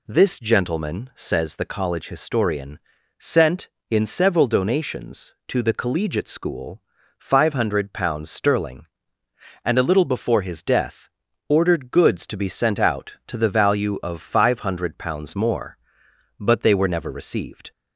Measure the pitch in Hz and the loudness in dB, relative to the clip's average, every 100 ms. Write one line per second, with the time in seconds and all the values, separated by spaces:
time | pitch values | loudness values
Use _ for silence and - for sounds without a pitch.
0 | - 120 190 - 107 104 87 80 76 87 | 0 4 4 2 2 2 2 -2 -4 -6
1 | 127 - - 87 80 - 92 - 92 85 | -10 -10 -2 0 0 -4 -8 -4 -2 -2
2 | - 85 - 113 98 73 69 73 _ _ | -6 -12 -4 0 0 -2 -8 -14 _ _
3 | _ _ - 165 156 180 - _ _ 110 | _ _ 0 4 4 2 -8 _ _ 0
4 | 107 - 185 170 127 107 95 139 151 65 | 0 2 2 4 2 2 0 -2 -4 -10
5 | 113 - - _ - 123 113 - 123 147 | -10 -12 -12 _ -6 -2 -2 -2 -2 -2
6 | 208 113 - - 80 65 65 95 _ _ | -2 -4 -6 -8 -8 -6 -10 -12 _ _
7 | _ _ - 131 156 139 110 104 101 - | _ _ 0 2 2 2 0 0 -2 -4
8 | 90 78 76 - 143 123 73 64 - _ | -2 -2 -6 -2 0 0 -2 -12 -20 _
9 | _ _ _ _ - - - 120 131 190 | _ _ _ _ -20 -8 0 2 4 2
10 | 151 127 - 113 92 82 - 120 64 - | 2 -2 2 0 0 -6 0 0 0 -10
11 | _ _ _ _ _ 147 170 165 127 170 | _ _ _ _ _ 2 4 0 2 4
12 | 160 92 - 95 98 - 117 107 101 69 | 4 2 -6 -4 -4 0 0 2 2 0
13 | - - - 113 110 107 101 104 104 101 | -10 -20 -12 -2 0 4 2 2 -2 -2
14 | 90 85 - 113 113 123 101 90 87 - | -6 -8 -2 2 2 2 -2 -2 -4 -4
15 | 85 76 76 98 113 80 60 _ _ _ | -6 -6 -6 -2 -2 -2 -6 _ _ _
16 | _ _ _ _ 107 120 117 98 95 85 | _ _ _ _ 0 2 4 2 2 0
17 | 76 69 - 117 67 - - _ _ | -4 -8 -6 -6 -6 -12 -20 _ _